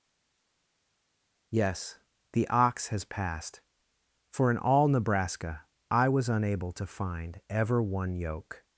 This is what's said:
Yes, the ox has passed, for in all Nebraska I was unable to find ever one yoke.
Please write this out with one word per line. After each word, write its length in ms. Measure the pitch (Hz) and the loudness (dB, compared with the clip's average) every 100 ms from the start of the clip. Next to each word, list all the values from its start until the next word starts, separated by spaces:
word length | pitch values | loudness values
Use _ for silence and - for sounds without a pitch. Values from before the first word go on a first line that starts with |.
| _ _ _ _ _ _ _ _ _ _ _ _ _ _ _ | _ _ _ _ _ _ _ _ _ _ _ _ _ _ _
Yes, 480 | 110 98 90 - - _ _ _ | 0 0 -2 -10 -14 _ _ _
the 140 | 117 - | -2 0
ox 400 | 120 123 - - | 4 2 2 -6
has 160 | 104 | -6
passed, 580 | - - 92 80 - - _ _ _ _ _ _ _ | -6 -6 -4 -6 -10 -16 _ _ _ _ _ _ _
for 200 | - 127 | 0 0
in 80 | 117 | 2
all 280 | 120 139 147 | 4 4 6
Nebraska 760 | 131 110 98 92 - 85 78 _ _ _ | 4 2 2 0 -4 -8 -10 _ _ _
I 180 | 113 131 | 2 4
was 200 | 135 120 | 2 2
unable 440 | 110 104 101 90 | 0 0 0 -4
to 120 | - | -6
find 560 | 98 - 95 85 85 85 - | -10 -6 -6 -4 -8 -12 -6
ever 320 | 104 110 120 | -2 2 0
one 340 | 107 95 92 | 0 -2 -2
yoke. 500 | 90 85 78 - - _ | -2 -4 -6 -10 -20 _